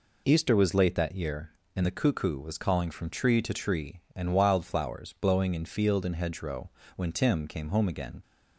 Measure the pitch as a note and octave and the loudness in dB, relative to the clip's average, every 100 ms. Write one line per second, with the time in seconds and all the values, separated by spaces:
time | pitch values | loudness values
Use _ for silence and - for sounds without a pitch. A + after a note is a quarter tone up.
0 | _ _ - D#3 - G#2+ F#2+ G2 F#2 F2+ | _ _ 2 2 4 4 6 6 4 2
1 | D#2+ F#2 D#2+ D2 D#2+ _ _ - F2+ - | -2 -2 -4 -4 -10 _ _ -2 0 2
2 | D3 C#3 F#2 C#2 D2+ - - F2+ F2 - | 0 2 -2 -2 -8 -4 0 0 0 -4
3 | D#2+ - B2+ A#2 - G2 - E2+ D2 - | -8 -2 2 2 0 -4 -2 -2 -4 -14
4 | _ - F2 F#2 G2+ F#2+ E2 E2+ C#2 - | _ -6 0 4 4 2 0 -4 -4 -8
5 | - - G2 F#2 F#2+ E2+ E2 - G#2 G2+ | -14 -2 2 2 2 -2 -4 0 2 2
6 | F#2 E2+ F2 - D2+ C2 - _ - - | -2 -4 -4 -4 -6 -6 -10 _ -18 -6
7 | F2 - C3 E2+ D2+ D#2+ D#2 G#2 G2+ D2+ | -4 0 0 0 -4 -8 -2 0 0 -2
8 | B1 - - _ _ | -8 -10 -18 _ _